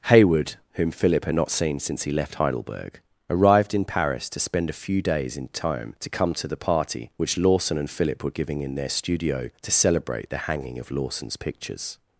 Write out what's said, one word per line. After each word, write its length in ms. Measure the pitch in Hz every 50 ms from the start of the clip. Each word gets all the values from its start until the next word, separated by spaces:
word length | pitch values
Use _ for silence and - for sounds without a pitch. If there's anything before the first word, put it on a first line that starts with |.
| -
Hayward, 500 | - 127 113 107 90 82 78 73 - - - _ _ _
whom 160 | - 85 82
Philip 360 | 80 - - 90 85 73 -
had 100 | -
not 180 | 73 82 78 -
seen 300 | - - 85 78 73 69
since 240 | - - 76 - -
he 80 | 73
left 240 | 71 76 71 - -
Heidelberg, 680 | - 76 71 64 58 52 - 52 50 50 50 - - _ _ _ _ _ -
arrived 420 | 85 90 98 101 101 104 104 - -
in 100 | 101 95
Paris 460 | - - 90 80 73 65 - - -
to 100 | - -
spend 300 | - - - 87 85 78
a 120 | 76 -
few 200 | - - 98 98
days 360 | 95 95 80 76 69 62 62
in 100 | 69 65 62
time 460 | - - - 82 71 60 57 57 - _
to 80 | - -
come 240 | - - 92 87 80
to 120 | - -
the 100 | 73 73
party 520 | - - - 85 78 73 - - 60 58 - _
which 200 | - 82 - -
Lawson 420 | 90 87 95 95 95 - - 82 76
and 100 | 73 71
Philip 340 | - - 85 76 65 - -
were 80 | 69
giving 300 | - - 76 65 73 73
in 140 | 71 69 67
their 140 | 71 69 69
studio 600 | - - - - 87 82 85 78 67 65 62 62 _ _ -
to 80 | -
celebrate 580 | - - - 95 85 76 67 - 60 55 - -
the 160 | - 69 -
hanging 320 | - 80 73 65 62 62 62
of 120 | 60 -
Lawson's 460 | - 69 67 64 - - - 53 -
pictures. 600 | - - 76 71 _ - - 50 50 - - - _ _ _ _